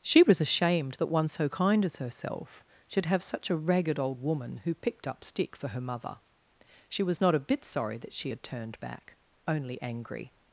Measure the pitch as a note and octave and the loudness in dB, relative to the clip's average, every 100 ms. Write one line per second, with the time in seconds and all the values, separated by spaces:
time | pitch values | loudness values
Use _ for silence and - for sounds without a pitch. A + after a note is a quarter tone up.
0 | - D#4 E4+ F3 D3+ - F3 F3 C3+ - | 6 8 8 6 4 2 2 2 -2 -4
1 | D3+ D#3+ D#3 - D3 - F#3 G#3+ F#3+ - | 0 2 0 0 -2 2 4 4 2 -2
2 | B2 - - - - - _ - _ - | -8 -6 -8 -8 -10 -18 _ -20 _ -2
3 | E3 F#3 - - - E3 D#3+ F3+ D#3+ D3 | 2 0 0 -8 -2 -2 2 2 2 0
4 | C3+ B2+ C3+ D#3 A#2+ B2 F3 E3 - - | -2 -2 -2 -2 -4 -6 -4 -2 -4 -4
5 | C3 - - - D#3+ - C3+ A#2 B2+ A#2+ | -10 -8 -8 -4 -6 -4 -8 -6 -6 -8
6 | F#2 F#2+ _ _ _ _ _ - _ - | -8 -12 _ _ _ _ _ -20 _ -2
7 | F#3 F3 F#3 D3+ C3+ C#4 - D3 A2 A2+ | 0 4 4 4 2 -2 0 -4 -2 -6
8 | - - C#3+ A2+ - B2 A2+ - B2 B2+ | -8 -8 -6 -6 -8 -8 -8 -8 -10 -10
9 | - - _ _ - D#3 B2+ B2 B2 A#2 | -16 -20 _ _ -4 -2 -4 -8 -6 -8
10 | A2+ A#2 B2 _ _ | -8 -10 -12 _ _